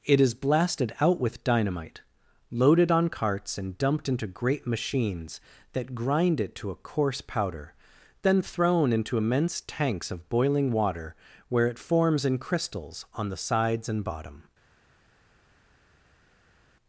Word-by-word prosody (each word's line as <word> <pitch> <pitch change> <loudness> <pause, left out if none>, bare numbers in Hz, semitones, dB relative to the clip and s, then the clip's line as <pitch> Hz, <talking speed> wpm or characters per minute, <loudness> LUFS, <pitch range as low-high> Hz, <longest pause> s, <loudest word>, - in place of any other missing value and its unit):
It 140 -1 +6
is 130 -3 +5
blasted 140 0 +1
out 175 +4 +4
with 120 -3 -3
dynamite, 100 -9 -1 0.5
loaded 155 +8 +6
on 165 0 +4
carts 100 -9 -3
and 95 -2 -7
dumped 140 +1 0
into 120 -4 -1
great 120 +9 -2
machines 110 - -3 0.3
that 130 0 -5
grind 150 +7 +2
it 105 - -3
to - - -6
a - - -9
coarse 140 -3 -2
powder, 90 - -4 0.5
then 190 0 +4
thrown 175 -6 +2
into 115 +1 0
immense 130 +10 0
tanks 130 - -3
of 85 -1 -10
boiling 135 +2 +2
water 90 -8 -1 0.3
where 120 -1 +3
it 120 -1 -5
forms 165 -4 +2
in 130 -1 +2
crystals 130 - -5
on 105 -2 -4
the 95 - -7
sides 115 -1 0
and 110 -2 -2
bottom. 80 -4 -10
120 Hz, 140 wpm, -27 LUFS, 105-145 Hz, 0.5 s, It